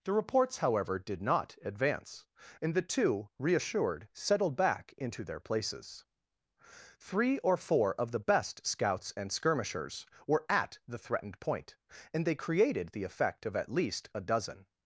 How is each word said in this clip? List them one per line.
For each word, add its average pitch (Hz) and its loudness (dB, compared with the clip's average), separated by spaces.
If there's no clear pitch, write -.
The 196 0
reports, 254 4
however, 101 2
did 92 -4
not 135 0
advance, 104 -2
and 160 -2
the 175 2
two, 135 0
reassured, 139 0
settled 190 0
back - 0
into 120 -6
their 80 -8
places. - -4
Three 247 0
or 185 4
four 120 2
of 120 -2
the 117 0
best - 0
scouts - 0
and 98 -6
skirmishers 110 -2
were - 2
at 185 0
the 120 -10
threatened 104 -6
point, - -4
and 160 0
they 160 2
created 165 0
the 101 -6
effect - -2
of 101 -4
at 92 -2
least 139 -2
a 104 -4
dozen. 98 -4